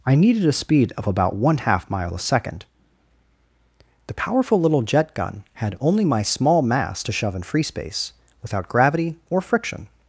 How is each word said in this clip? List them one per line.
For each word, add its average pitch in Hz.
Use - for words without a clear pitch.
I 131
needed 208
a 151
speed 135
of 143
about 95
one 131
half 95
mile 90
a 92
second. -
The -
powerful 233
little 156
jet 143
gun 98
had -
only 190
my 120
small 151
mass 113
to 113
shove 101
in 90
free 156
space, -
without -
gravity 160
or 185
friction. -